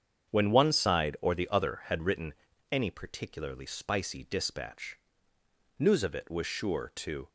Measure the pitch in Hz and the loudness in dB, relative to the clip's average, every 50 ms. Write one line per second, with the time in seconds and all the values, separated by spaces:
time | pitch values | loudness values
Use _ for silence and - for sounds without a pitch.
0 | _ _ _ _ _ _ - 104 104 101 110 127 143 156 147 - - 101 90 82 | _ _ _ _ _ _ 2 2 4 8 8 8 6 6 4 2 2 4 4 4
1 | 78 76 73 - - 92 87 85 87 - - 98 - 67 - - - - 90 82 | 2 0 -4 0 0 0 2 2 0 2 2 2 2 0 -4 -6 -4 -4 -4 -2
2 | 80 92 98 - 82 78 - _ _ _ _ _ _ _ 147 135 120 104 - - | 0 -2 -2 -2 -4 -10 -10 _ _ _ _ _ _ _ -2 0 0 -2 -4 -8
3 | - - - - 113 - - 80 76 69 65 65 67 - - - - - 101 101 | -12 -12 -10 -10 -10 -10 -8 -8 -6 -6 -6 -10 -10 -12 -12 -10 -4 -2 -2 -2
4 | 87 - - 67 - _ - 92 - - - 73 62 57 - - - - - _ | -2 -4 -10 -12 -8 _ -4 -4 -4 -4 -6 -8 -10 -10 -12 -14 -14 -14 -14 _
5 | _ _ _ _ _ _ _ _ _ _ _ _ _ _ _ - 135 196 214 151 | _ _ _ _ _ _ _ _ _ _ _ _ _ _ _ 2 4 4 4 4
6 | 101 85 73 69 - - 82 85 80 - - - - 101 85 71 60 - _ - | 2 -2 -4 -6 -8 -4 -4 -4 -4 -4 -6 -4 -2 -2 -2 -2 -4 -8 _ -10
7 | - - 76 69 69 - | -8 -6 -6 -6 -8 -10